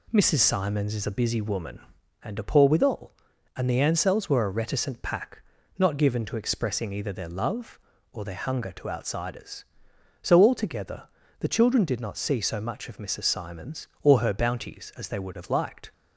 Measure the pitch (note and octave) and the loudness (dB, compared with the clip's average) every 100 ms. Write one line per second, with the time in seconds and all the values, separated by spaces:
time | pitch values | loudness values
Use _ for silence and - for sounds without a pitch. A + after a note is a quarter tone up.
0 | - A3 - C3+ - G2+ G2+ G#2 G2+ G#2+ | 2 2 4 4 2 2 0 -2 -2 -2
1 | - F#2 A#2 A2+ G#2 G2 D#2 - - - | -4 0 0 0 -2 -4 -4 -12 -20 -20
2 | _ _ A#2 G2+ G2+ D3+ C#3 D#3+ C#4 - | _ _ -10 -8 2 6 6 6 2 0
3 | - _ _ _ _ - B2+ B2 D3 E3 | -10 _ _ _ _ -4 0 2 2 2
4 | G3 G#3 - C3+ G#2 G2 A2 B2 - A#2+ | 2 0 2 0 2 -2 -4 -4 -4 -6
5 | - A2+ - - - _ _ - F#3 C#3+ | -6 -6 -10 -18 -20 _ _ 0 0 4
6 | D3 A#2+ A2 A#2 - - A2+ - G#2+ G2+ | 2 2 -4 -4 -4 -4 -2 -2 -4 -4
7 | G2+ F#2+ E2+ F2 A#2+ A#3 A3+ - _ _ | -6 -6 -6 -2 -2 -2 -8 -20 _ _
8 | _ A#2 G2+ F#2 - C3 G2+ - G#2 E2+ | _ -10 -8 -6 -2 -2 -4 -8 -8 -8
9 | - F#2+ F2+ - - - - _ - _ | -6 -6 -8 -10 -16 -18 -18 _ -20 _
10 | _ _ - F3 G#3+ B3+ - A2+ F#2+ - | _ _ 6 8 8 4 -4 -6 -6 -10
11 | - _ _ _ - - A#3+ A#3+ F3 A#2 | -12 _ _ _ -2 4 4 4 2 0
12 | A2 - - C3 - G#2+ A2+ G#2+ - A2 | -4 -6 -2 -2 -2 -4 -6 -8 -12 -10
13 | G#2 - - - E2+ E2+ E2+ D#3+ - _ | -8 -4 -2 -4 -6 -10 -10 -12 -14 _
14 | D3 B2+ A2+ G2+ A#2 A#2+ - - - - | 6 6 4 0 0 -2 -6 -12 -16 -12
15 | A2 G#2+ F#2+ F2 - C#3 D3+ - - _ | -8 -6 -6 -10 -2 -2 -2 -10 -20 _
16 | _ | _